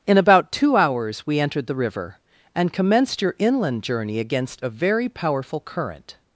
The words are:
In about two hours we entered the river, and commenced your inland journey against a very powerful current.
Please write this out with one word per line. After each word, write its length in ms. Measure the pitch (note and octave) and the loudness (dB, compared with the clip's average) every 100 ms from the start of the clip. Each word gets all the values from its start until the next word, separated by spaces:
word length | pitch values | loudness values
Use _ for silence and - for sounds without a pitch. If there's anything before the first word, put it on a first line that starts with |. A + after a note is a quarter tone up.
| - | 4
In 100 | G3 | 4
about 340 | F#3+ F#3+ - | 8 6 4
two 240 | - D4 | 0 2
hours 520 | A#3+ D#3+ B2 A2 G#2+ - | 4 2 0 -4 -6 -2
we 120 | D3 | 0
entered 280 | C#3+ D3 B2+ | 0 -2 -6
the 80 | |
river, 440 | C3 A#2 G2+ F2 - _ _ _ | -4 -4 -4 -10 -14 _ _ _
and 180 | F3+ F3 | -2 -2
commenced 480 | - F#3+ A3+ C4 - | 0 2 2 2 -2
your 140 | F#3 - | -4 0
inland 440 | G#3+ C4+ E3+ A#2 | 0 0 -2 -4
journey 360 | G2+ A#2 G#2+ G#2+ | -4 -4 -4 -4
against 440 | A2+ C3 B2+ - | -2 -4 -4 -8
a 60 | B2+ | -10
very 380 | A2 F3+ A3 B3 | -4 -2 -2 -4
powerful 520 | - E3 C#3 C3+ D3+ | -4 -4 -4 -6 -10
current. 580 | - - B2 D2 - - _ | -8 -8 -8 -10 -20 -20 _